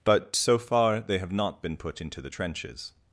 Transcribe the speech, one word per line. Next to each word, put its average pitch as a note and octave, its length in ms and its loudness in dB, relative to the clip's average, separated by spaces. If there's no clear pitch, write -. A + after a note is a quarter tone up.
But - 320 4
so A#2+ 220 4
far A#2 420 2
they G2 200 -2
have F2+ 120 -6
not G2 300 -2
been D#2+ 160 -4
put - 240 -8
into D#2+ 200 -10
the C2+ 100 -10
trenches. - 640 -8